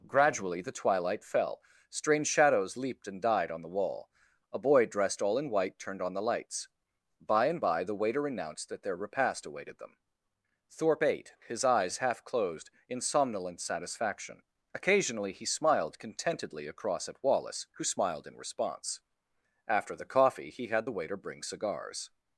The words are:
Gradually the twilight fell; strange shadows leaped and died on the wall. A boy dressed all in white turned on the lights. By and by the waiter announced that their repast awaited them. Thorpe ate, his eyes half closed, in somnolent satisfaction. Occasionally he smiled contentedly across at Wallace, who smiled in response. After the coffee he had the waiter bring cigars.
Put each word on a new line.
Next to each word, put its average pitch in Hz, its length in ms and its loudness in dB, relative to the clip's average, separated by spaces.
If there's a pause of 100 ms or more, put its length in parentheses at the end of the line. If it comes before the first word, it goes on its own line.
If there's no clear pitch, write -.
Gradually 117 560 2
the - 80 -8
twilight 95 520 0
fell; - 380 -2 (300)
strange 151 340 0
shadows 131 500 4
leaped 127 320 -6
and 98 140 -8
died 95 300 2
on 82 100 -8
the 82 100 -12
wall. 87 380 -2 (420)
A 117 80 -6
boy 127 280 6
dressed 98 340 0
all 104 160 2
in 147 120 -2
white 98 280 0
turned 95 240 -8
on 92 140 -2
the 98 80 -2
lights. - 440 -2 (520)
By 110 260 4
and 156 160 0
by 90 220 2
the 104 120 -4
waiter 117 300 0
announced 90 440 -6
that 104 120 -10
their 98 140 -2
repast 101 500 -2
awaited 71 320 -12
them. 53 200 -16 (720)
Thorpe 160 340 2
ate, 117 300 0 (140)
his 113 160 -4
eyes 110 340 4
half 127 260 0
closed, 90 480 -2 (180)
in 127 120 -6
somnolent 101 600 0
satisfaction. - 800 -6 (320)
Occasionally 123 600 0
he - 120 -14
smiled 120 540 2
contentedly 82 640 -6
across 80 420 -4
at - 140 -12
Wallace, 90 520 0
who - 100 -10
smiled 85 420 -2
in 64 120 -16
response. - 640 -6 (680)
After 101 280 0
the 78 100 -10
coffee 123 440 4
he 117 180 -8
had 113 200 0
the 123 80 -6
waiter 92 240 -6
bring 78 260 -12
cigars. 90 680 -8 (260)